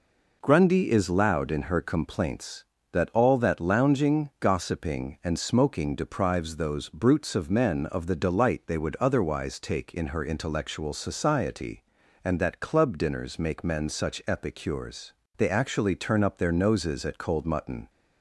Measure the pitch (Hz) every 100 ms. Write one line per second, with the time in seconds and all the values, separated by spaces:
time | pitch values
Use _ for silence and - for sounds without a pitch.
0 | _ _ _ _ - 151 185 185 - 113
1 | 90 90 107 78 67 76 - 87 - 85
2 | 76 - 80 57 - - _ _ _ 90
3 | 82 113 123 135 113 82 85 107 139 135
4 | 143 151 143 _ 104 92 - 82 85 67
5 | 65 73 87 85 - 117 139 - 76 71
6 | 80 - 95 90 80 78 78 73 - 80
7 | 120 147 - 107 76 104 123 73 76 92
8 | 82 85 92 92 123 80 - 82 78 -
9 | 131 127 82 71 67 - - 76 - 85
10 | 78 80 71 80 82 76 73 - 76 71
11 | - - 151 147 78 - 60 52 _ _
12 | _ _ 90 87 87 - - 156 151 78
13 | 80 67 64 - 80 76 87 78 76 -
14 | 85 - - 92 78 - - 69 60 -
15 | - _ _ - 98 101 131 - 101 85
16 | - 107 98 - 87 85 101 110 82 65
17 | 76 - - 80 78 76 - 60 58 _
18 | _ _